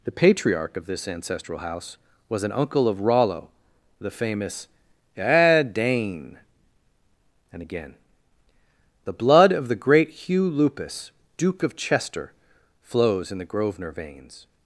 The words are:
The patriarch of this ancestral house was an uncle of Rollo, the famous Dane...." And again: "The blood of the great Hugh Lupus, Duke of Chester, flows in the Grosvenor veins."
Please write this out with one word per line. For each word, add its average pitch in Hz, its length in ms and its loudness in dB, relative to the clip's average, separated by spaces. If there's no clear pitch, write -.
The - 80 -6
patriarch 107 640 2
of 87 100 -10
this 95 220 -6
ancestral 85 520 -8
house 85 380 -10
was 104 160 -2
an 104 80 -2
uncle 135 360 0
of 98 140 -2
Rollo, 110 480 2
the 101 100 -8
famous 104 580 -6
Dane...." 120 1200 2
And 87 100 -12
again: 80 340 -10
"The 98 80 -8
blood 160 400 6
of 143 160 -4
the 120 60 0
great 151 340 4
Hugh 185 400 -2
Lupus, 143 600 -2
Duke 185 260 -2
of 147 140 -4
Chester, - 560 -4
flows 110 480 0
in 98 80 -8
the 90 60 -10
Grosvenor 95 460 -4
veins." 69 560 -16